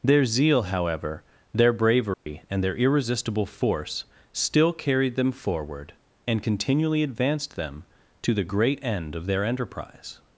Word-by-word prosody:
Their 140 +2 +6
zeal, 130 +2 +4
however, 85 -5 -3 0.3
their 120 +1 +6
bravery, 110 -9 +1
and 95 -1 -1
their 95 -1 0
irresistible 120 -5 +1
force - - -3 0.3
still 160 +3 +4
carried 135 -5 0
them 130 0 +2
forward, 75 - -6 0.3
and 115 -3 0
continually 145 +10 +1
advanced 145 +2 -1
them 75 -2 -7 0.4
to 120 - +2
the 100 -3 0
great 110 +10 +1
end 90 - -4
of 85 +3 -8
their 100 0 +1
enterprise. 120 0 -6
115 Hz, 140 wpm, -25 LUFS, 95-135 Hz, 0.4 s, Their